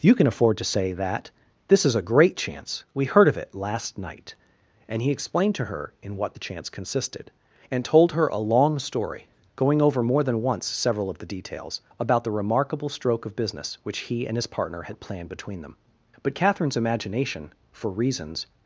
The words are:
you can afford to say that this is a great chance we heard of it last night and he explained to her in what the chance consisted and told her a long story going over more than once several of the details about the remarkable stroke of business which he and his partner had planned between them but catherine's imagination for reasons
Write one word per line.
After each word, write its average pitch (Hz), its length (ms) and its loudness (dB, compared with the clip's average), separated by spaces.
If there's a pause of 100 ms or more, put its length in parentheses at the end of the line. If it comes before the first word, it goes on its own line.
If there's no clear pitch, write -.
you 196 140 8
can 156 120 6
afford 110 300 4
to - 60 -6
say 95 300 -2
that 92 360 -4 (380)
this 196 180 6
is 131 80 4
a 107 80 0
great 120 340 4
chance - 500 -10 (100)
we 135 100 0
heard 196 220 8
of 110 100 2
it - 160 -8
last 101 460 -6
night 85 340 -12 (540)
and 113 160 -4
he 139 80 2
explained 180 440 0
to 120 100 -4
her 78 360 -8
in 98 160 -8
what 101 200 -4
the - 40 -16
chance 85 300 -10
consisted - 640 -8 (360)
and 127 160 -2
told 165 280 6
her 156 160 2
a 101 100 -2
long 127 400 4
story 95 480 -6 (300)
going 147 260 4
over 135 180 4
more 127 220 2
than 120 180 0
once 120 260 -2
several 104 440 -2
of 82 80 -8
the 85 80 -12
details - 540 -10 (180)
about 120 280 0
the 113 60 -2
remarkable 131 600 -2
stroke 117 340 -2
of 101 100 -8
business 101 500 -6
which - 160 -8
he 117 260 -4
and 113 100 -4
his 117 80 -2
partner 85 380 -6
had - 180 -14
planned 87 300 -10
between 92 320 -10
them 69 160 -16 (440)
but 139 120 -2
catherine's 175 420 0
imagination 113 800 -2 (180)
for - 160 -6
reasons 92 580 -4 (200)